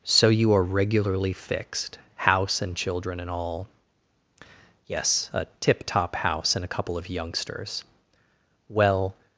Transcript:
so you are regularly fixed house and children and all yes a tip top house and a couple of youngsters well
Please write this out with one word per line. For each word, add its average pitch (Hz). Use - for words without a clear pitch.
so -
you 110
are 98
regularly 98
fixed -
house 95
and 92
children 90
and 87
all 87
yes -
a 95
tip -
top -
house 82
and 92
a 87
couple 87
of 90
youngsters 87
well 98